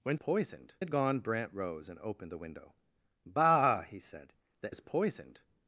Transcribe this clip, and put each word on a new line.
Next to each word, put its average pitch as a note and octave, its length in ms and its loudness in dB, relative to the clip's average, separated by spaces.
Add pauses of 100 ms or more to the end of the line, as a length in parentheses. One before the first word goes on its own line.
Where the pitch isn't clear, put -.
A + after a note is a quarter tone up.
When C#3+ 140 0
poisoned - 640 -2
had E3+ 140 -6
gone C3+ 300 2
Brant A2+ 320 -2
rose F2 360 -6
and E2+ 100 -14
opened F#2+ 320 -8
the F2 80 -8
window. D2+ 360 -12 (500)
"Bah!" C3+ 580 6
he G2 160 -14
said, D2 340 -16 (280)
"the - 140 -8
is - 120 -10
poisoned. C#3+ 600 -4 (260)